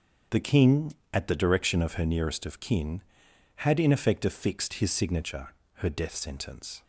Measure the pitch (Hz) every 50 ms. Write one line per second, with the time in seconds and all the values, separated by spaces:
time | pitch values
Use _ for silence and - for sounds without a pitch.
0 | _ _ _ _ _ _ 117 110 - - - 143 131 127 135 147 160 147 - _
1 | _ _ - - - - 90 78 95 87 90 92 - - - 87 85 80 - -
2 | 82 80 82 82 80 78 76 - - 80 - - - - 117 85 76 76 80 95
3 | - _ _ _ _ _ _ _ _ _ _ - - 143 156 151 165 147 143 131
4 | - 117 98 - - 98 - - - 104 90 - - - - - 110 - - -
5 | 107 85 90 82 78 - - 67 65 - _ _ _ _ _ - - 87 73 -
6 | 82 - - - - - 69 67 - - 67 60 - - - - _